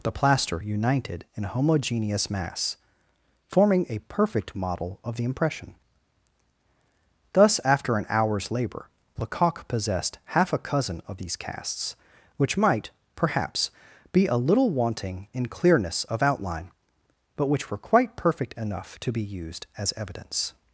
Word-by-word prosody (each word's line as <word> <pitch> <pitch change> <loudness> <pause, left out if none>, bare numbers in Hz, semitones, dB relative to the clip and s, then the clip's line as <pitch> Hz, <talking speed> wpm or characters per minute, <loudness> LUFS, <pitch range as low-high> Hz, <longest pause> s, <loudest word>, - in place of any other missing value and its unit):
The - - -1
plaster 135 - +3
united 110 -2 -1
in 105 - -5
a 100 - -6
homogeneous 120 -7 +1
mass, 95 -4 -2 0.7
forming 190 -2 +5
a 110 -3 -5
perfect 210 - -1
model 90 -1 -5
of 120 0 -6
the 120 - -2
impression. 140 +5 -2 1.6
Thus, 210 +2 +8
after 135 -4 +3
an 105 - -4
hour's 110 -2 +1
labor, 120 0 -4 0.3
Lecoq 170 -1 0
possessed 105 -7 -1
half 180 +2 +2
a - - +3
cousin 115 - -2
of 100 -1 -10
these 90 -2 -4
casts, - - -4 0.4
which - - +1
might, - - +3 0.2
perhaps, - - 0 0.4
be 190 +1 +5
a - - +2
little 200 - +4
wanting 110 - -3
in 125 -2 -3
clearness 115 - +3
of 115 +3 -5
outline, 95 - 0 0.7
but 145 -1 0
which 140 -6 -1
were 100 - -3
quite 235 - +3
perfect 160 -7 0
enough 105 -5 -8
to 125 - -3
be 115 -1 -2
used 85 -5 -9
as - - +1
evidence. - - -4
120 Hz, 140 wpm, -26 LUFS, 100-145 Hz, 1.6 s, Thus